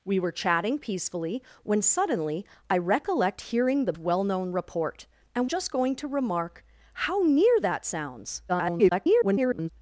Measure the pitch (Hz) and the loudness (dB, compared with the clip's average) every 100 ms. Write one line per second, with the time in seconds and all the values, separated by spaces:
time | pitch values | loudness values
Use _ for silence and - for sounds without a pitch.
0 | 190 196 180 - 185 170 208 294 - 185 | 0 0 0 -2 0 0 0 -4 -4 -6
1 | - 180 165 247 - - - 208 208 - | -6 -6 -4 -6 -10 -16 -2 0 2 0
2 | 392 214 151 160 - - _ 180 175 247 | 0 0 -2 -4 -8 -20 _ 0 2 0
3 | - 339 185 - - 233 254 277 220 160 | 0 0 0 -2 -4 0 2 0 -2 -2
4 | 165 180 196 185 185 180 - 170 156 - | -2 0 0 -2 -2 -4 -4 -4 -4 -6
5 | - _ _ 247 247 339 - 254 254 269 | -20 _ _ -4 -2 -4 -4 -2 0 -2
6 | 294 277 247 175 170 - _ _ _ - | -4 -4 -2 -2 -4 -10 _ _ _ -8
7 | - 392 339 285 440 466 202 156 - 165 | -2 2 4 6 6 4 2 -2 -4 -6
8 | 147 123 101 - - 180 175 175 185 180 | -6 -10 -12 -14 -2 0 0 4 4 4
9 | - 466 302 196 254 247 165 - | 2 4 4 2 0 -2 -6 -8